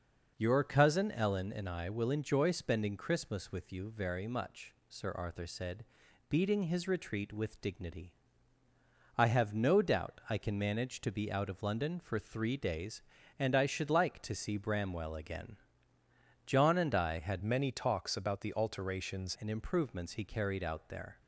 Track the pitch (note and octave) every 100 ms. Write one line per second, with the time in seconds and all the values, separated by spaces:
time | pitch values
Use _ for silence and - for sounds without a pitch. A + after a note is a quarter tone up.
0 | _ _ _ _ A2 C3+ C#3 C#3 D3+ D#3+
1 | G#3+ - G#2+ G2 F#2+ A2 F#2+ E2+ F2 A2
2 | A#2 D3 C#3+ C#3 E3 F3 - A2+ G#2+ G2+
3 | - E3 - G2 - F#2 - F#2 G#2 A2
4 | F#2 F2+ G#2+ B2 - - - _ _ -
5 | G2 F2+ F2 E2+ E2+ - F2+ G2+ - _
6 | - _ _ D3+ G3 G#3 E3+ F3 F3 F3+
7 | - G2+ G#2 G#2+ A2 - G#2+ - F2 E2
8 | F2 _ _ _ _ _ _ _ _ _
9 | - - A#2 B2 G#2 G#2+ B2 G3 F3+ G2+
10 | F2 - - G#2 - G2+ G#2 G#2+ B2+ -
11 | A#2 G2+ G#2 G2 G2+ F#2 G2+ A2 D3 F3
12 | - A2 - A2+ A2 C3+ F#2+ D#2+ G2 -
13 | - - - - C3+ C3+ C#3 - D3 D#3+
14 | F3+ - - G#2 - G#2 G#2 G#2 G2 E2+
15 | D#2+ D#2+ D#2 E2 F2 A2 _ _ _ _
16 | _ _ _ _ - C3 D3+ F3 D#3+ G2
17 | E2 E2 E2 F#2 G#2 B2+ C#3 - B2+ G2
18 | - - G2 G2+ G#2+ - A2 - F#2+ F#2+
19 | - F#2+ F#2 - G#2+ G#2+ - F3 C#3 F#2
20 | E2+ - G2+ A#2 G2+ F#2+ E2+ D#2+ - F#2
21 | F2+ -